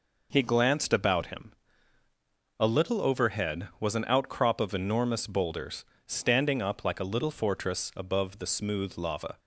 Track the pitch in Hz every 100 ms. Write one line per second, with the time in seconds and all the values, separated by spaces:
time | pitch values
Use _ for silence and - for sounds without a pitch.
0 | _ _ _ 147 117 120 123 143 - 107
1 | 101 87 - - - - _ _ _ _
2 | _ _ _ _ _ - 110 120 170 226
3 | 131 131 113 104 85 80 101 - 107 98
4 | - 131 - - 120 - 104 98 95 113
5 | 123 113 - 92 85 78 65 - - _
6 | - - - 123 147 135 101 - - -
7 | 95 104 156 - 107 95 95 92 - -
8 | 92 95 95 - 87 - 104 104 98 -
9 | 85 76 - -